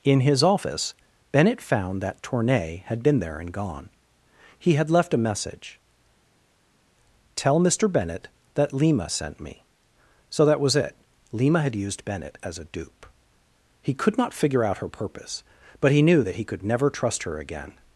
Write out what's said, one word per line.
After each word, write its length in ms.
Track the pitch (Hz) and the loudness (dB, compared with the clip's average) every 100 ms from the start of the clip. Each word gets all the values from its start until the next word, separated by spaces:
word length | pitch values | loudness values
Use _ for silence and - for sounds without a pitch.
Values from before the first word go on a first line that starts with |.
In 180 | 139 135 | 4 4
his 200 | 131 135 | 4 4
office, 540 | 170 202 - 71 - - _ _ _ | 2 2 -2 -6 -8 -12 _ _ _
Bennett 300 | 131 185 247 | 4 4 2
found 400 | - 120 92 95 | -2 -2 0 -4
that 220 | 95 - | -6 -8
Tournay 640 | - 123 113 131 80 85 - | -6 -2 0 0 -2 -10 -8
had 160 | 117 | 0
been 180 | 147 143 | 2 2
there 180 | 82 76 | -2 -8
and 140 | 85 | -8
gone. 380 | 92 101 71 - _ _ _ _ _ - _ | -8 -8 -10 -14 _ _ _ _ _ -20 _
He 160 | 180 | 0
had 160 | 147 156 | 2 4
left 220 | 170 165 | 2 4
a 60 | 127 | 0
message: 600 | 113 101 - - - - _ _ _ _ _ _ _ _ _ _ _ _ _ _ _ - | 0 -2 -8 -12 -20 -20 _ _ _ _ _ _ _ _ _ _ _ _ _ _ _ -2
"Tell 240 | 139 156 | 2 4
Mister 280 | 180 - 220 | 2 2 0
Bennett 380 | 165 85 85 - _ _ - | 0 -2 -8 -12 _ _ -2
that 180 | 143 | -2
Lima 340 | 135 160 139 78 | 2 2 2 -2
sent 320 | - 78 80 | -6 -8 -10
me!" 240 | 76 - _ _ _ _ _ _ _ | -16 -16 _ _ _ _ _ _ _
So 160 | - | 2
that 160 | 151 143 | 4 4
was 140 | 139 | 2
it 220 | 139 80 _ _ _ _ | 0 -2 _ _ _ _
Lima 320 | 110 135 165 | 0 2 2
had 140 | 143 110 | 0 -4
used 280 | 98 - | -6 -8
Bennett 320 | - 98 69 - | -8 -8 -8 -12
as 160 | 95 82 | -12 -12
a 60 | |
dupe! 440 | 80 87 76 _ - _ _ _ _ _ _ _ | -12 -12 -12 _ -20 _ _ _ _ _ _ _
He 120 | - | -6
could 220 | 131 220 214 | 0 0 2
not 160 | 247 | -4
figure 320 | - 151 131 | 0 0 2
out 140 | 110 95 | 0 -2
her 100 | 87 | -8
purpose, 560 | - 107 - - - _ _ - - | -8 -10 -10 -14 -16 _ _ -20 0
but 100 | 143 | 2
he 100 | 147 | 6
knew 220 | 156 170 | 6 4
that 140 | 107 | 2
he 100 | 90 | -4
could 160 | 107 92 | -8 -6
never 300 | 98 120 139 | -2 0 0
trust 320 | - 120 - | 0 -4 -4
her 160 | 92 78 | -6 -8
again. 340 | 69 78 65 - _ | -8 -12 -12 -18 _